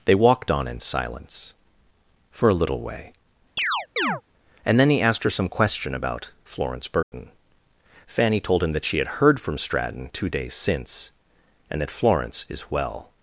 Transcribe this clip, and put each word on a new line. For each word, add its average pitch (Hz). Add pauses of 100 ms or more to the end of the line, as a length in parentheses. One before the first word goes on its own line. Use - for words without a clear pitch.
They 95
walked 117
on 71
in 60
silence - (760)
for -
a 98
little 73
way, - (1500)
and 113
then 139
he 143
asked 113
her -
some 92
question -
about 62 (120)
Florence -
Burton. - (800)
Fanny 110
told 90
him 80
that 76
she -
had 69
heard 143
from 76
Stratton 62
two 95
days 64
since, - (580)
and 76
that 73
Florence 76
is -
well. 69 (120)